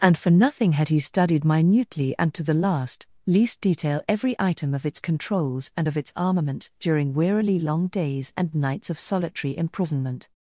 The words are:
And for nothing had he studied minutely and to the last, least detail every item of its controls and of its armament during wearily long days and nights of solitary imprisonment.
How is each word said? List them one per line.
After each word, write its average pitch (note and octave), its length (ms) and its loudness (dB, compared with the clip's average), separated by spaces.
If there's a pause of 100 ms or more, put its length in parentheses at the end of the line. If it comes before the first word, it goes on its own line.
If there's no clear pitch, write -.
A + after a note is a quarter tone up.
And F3+ 140 6
for - 140 2
nothing G3+ 400 4
had D3+ 160 2
he D#3 120 2
studied E3 460 2
minutely D#3+ 720 2
and D#3+ 160 0
to - 80 -6
the D3+ 140 0
last, D#3+ 500 -2 (220)
least G#3 340 2
detail D3+ 480 0
every A3+ 300 -2
item E3 340 0
of C#3 100 -4
its D3+ 160 -4
controls D3+ 760 -2
and E3 100 0
of D3+ 120 -2
its C#3+ 180 -6
armament F3 540 -2 (100)
during D3 320 0
wearily F#3+ 480 0
long D#3+ 280 0
days C#3 460 -4
and E3 200 -2
nights C#3+ 340 -2
of E3 100 -4
solitary F3 600 -4
imprisonment. D3 720 -4 (200)